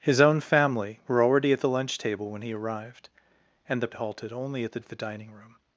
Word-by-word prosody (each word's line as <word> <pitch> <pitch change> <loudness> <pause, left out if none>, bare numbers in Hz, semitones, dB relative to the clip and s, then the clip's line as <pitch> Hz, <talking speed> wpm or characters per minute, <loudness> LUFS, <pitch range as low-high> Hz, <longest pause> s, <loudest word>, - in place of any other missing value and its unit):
His 140 -3 +3
own 150 +2 +8
family 130 -8 +2
were 120 -2 +3
already 140 +3 +5
at 135 - 0
the 140 - +1
lunch 130 0 -1
table 105 0 -4
when 105 0 -10
he 115 -1 -7
arrived, 110 +3 -8 0.6
and 125 -2 -1
the 120 - -4
halted 110 0 -8
only 130 0 -5
at 110 - -7
the 120 - -7
of - - -22
the - - -12
dining 110 -1 -10
room. 110 +2 -23
120 Hz, 230 wpm, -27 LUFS, 110-135 Hz, 0.6 s, own